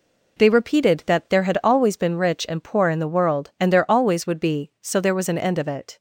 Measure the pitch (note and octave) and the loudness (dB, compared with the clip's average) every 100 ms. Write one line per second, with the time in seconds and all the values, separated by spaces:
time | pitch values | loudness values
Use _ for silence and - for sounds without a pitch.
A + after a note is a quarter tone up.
0 | _ _ _ - G#3+ A#3 A#3 D4+ C4 E3 | _ _ _ 2 4 4 0 0 2 0
1 | - E3+ _ F#3+ F#3+ F#3 G#3+ C4+ A#3 - | 0 -2 _ 0 0 0 0 2 0 0
2 | F3 E3+ F3+ E3 - D#3+ - G#3+ F3+ D#3+ | -4 0 -2 -2 -6 -8 -4 -2 0 0
3 | D#3 F3+ F3 D3 C#3+ _ F#3 F#3 - A3+ | -2 0 0 -2 -6 _ 2 2 4 2
4 | B3 E3+ - E3 E3 D3+ C#3+ _ - G3 | 2 -2 -4 -4 -2 -2 -6 _ -4 -2
5 | F#3+ F#3 F#3 E3+ F#3 E3+ D3 C#3 - - | 0 -2 -4 -4 -2 -4 -4 -8 -12 -20